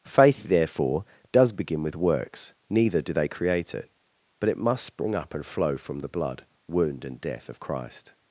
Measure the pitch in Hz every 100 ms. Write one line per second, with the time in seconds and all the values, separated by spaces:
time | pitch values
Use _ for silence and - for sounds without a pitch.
0 | - - 139 139 - 90 80 - 67 73
1 | - _ _ 123 123 95 78 78 78 80
2 | 87 71 - - - _ _ 110 113 85
3 | 71 78 73 - 87 87 85 - - _
4 | _ _ _ _ 107 - 117 127 - -
5 | 107 98 76 76 73 - 80 71 - 71
6 | 71 87 73 64 _ _ - 87 80 67
7 | 69 64 80 60 - - - 69 60 -
8 | - _ _